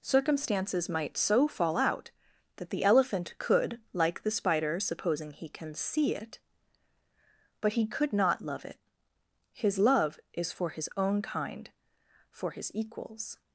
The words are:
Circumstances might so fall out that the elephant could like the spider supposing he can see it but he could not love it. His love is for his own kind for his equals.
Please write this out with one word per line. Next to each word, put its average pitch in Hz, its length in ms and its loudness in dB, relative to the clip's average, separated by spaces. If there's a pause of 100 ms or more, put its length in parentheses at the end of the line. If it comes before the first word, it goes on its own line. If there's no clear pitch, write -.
Circumstances 226 880 0
might 160 260 -2
so 254 320 4
fall 170 300 0
out 208 320 0 (460)
that - 160 -8
the 180 140 0
elephant 208 540 4
could 196 420 2 (120)
like 175 300 0
the 214 100 0
spider 160 480 0
supposing 160 540 -2
he 156 160 -12
can 156 260 -10
see 254 400 0
it - 240 -10 (1200)
but 214 120 2
he 226 140 2
could 285 260 -2
not 196 280 2
love 147 280 -6
it. - 100 -10 (760)
His 202 280 -2
love 202 420 4 (140)
is 170 180 -4
for 175 160 -2
his - 300 -8
own 196 240 2
kind - 480 -6 (600)
for - 200 -4
his - 240 -10
equals. - 640 -8 (160)